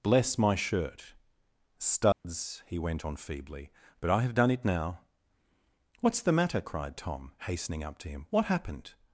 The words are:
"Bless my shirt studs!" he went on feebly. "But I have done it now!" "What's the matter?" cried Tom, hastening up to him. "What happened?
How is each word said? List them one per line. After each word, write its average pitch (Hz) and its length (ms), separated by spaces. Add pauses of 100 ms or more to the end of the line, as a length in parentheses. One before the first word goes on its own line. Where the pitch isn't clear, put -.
"Bless 107 320
my 104 200
shirt - 580 (640)
studs!" - 880
he 87 140
went 82 260
on 76 140
feebly. 71 520 (300)
"But 82 100
I 104 120
have 123 120
done 120 160
it 127 140
now!" 87 360 (1000)
"What's 233 220
the 175 100
matter?" 165 300
cried 73 340
Tom, 67 460
hastening 85 420
up 76 140
to - 120
him. 71 200
"What 214 160
happened? 117 480 (200)